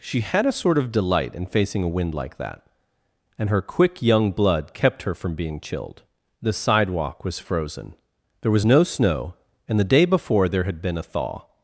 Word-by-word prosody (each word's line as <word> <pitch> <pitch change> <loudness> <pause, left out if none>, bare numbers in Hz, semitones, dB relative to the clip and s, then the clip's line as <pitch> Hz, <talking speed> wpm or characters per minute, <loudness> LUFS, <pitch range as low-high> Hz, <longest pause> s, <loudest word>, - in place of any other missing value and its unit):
She 125 - -2
had 185 - +1
a - - +4
sort 170 - +2
of 125 -4 -3
delight 95 -5 0
in 90 - -6
facing 100 0 -1
a 85 -1 -2
wind 85 -3 -2
like 65 -3 -8
that, - - -9 0.7
and 105 -1 -2
her 100 -2 +2
quick 180 - +1
young 110 -3 +4
blood 90 -6 0
kept - - +1
her - - -3
from 85 -4 -6
being 80 -2 -6
chilled. - - -9 0.4
The 110 -1 -1
sidewalk 90 -7 0
was - - -5
frozen. 80 -1 -6 0.5
There 110 - +1
was 105 0 +3
no 130 +8 +7
snow, 130 - 0 0.3
and 110 - 0
the 100 +3 +2
day 160 +6 +8
before 120 - +2
there 95 -1 -1
had 95 -4 -5
been 90 -1 -3
a 80 - -4
thaw. 80 -1 -7
100 Hz, 200 wpm, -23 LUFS, 85-115 Hz, 0.7 s, day